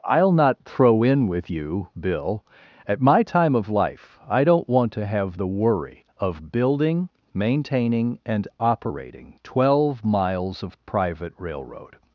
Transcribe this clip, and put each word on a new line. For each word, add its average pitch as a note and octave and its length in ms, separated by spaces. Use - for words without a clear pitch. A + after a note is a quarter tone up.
"I'll E3+ 280
not D#3+ 340
throw A#2 380
in C3 240
with F2 240
you, E2 400
Bill, E2+ 440
at G#2 140
my D3+ 220
time E3 320
of G#2+ 140
life, - 500
I B2 160
don't E3+ 240
want A#2+ 240
to G#2+ 120
have G2 340
the F#2+ 100
worry F#2+ 600
of E2 340
building, D3 560
maintaining, A#2+ 920
and G#2+ 220
operating D2+ 840
twelve C#3 600
miles F#2+ 580
of - 240
private F2 520
railroad. C#2+ 580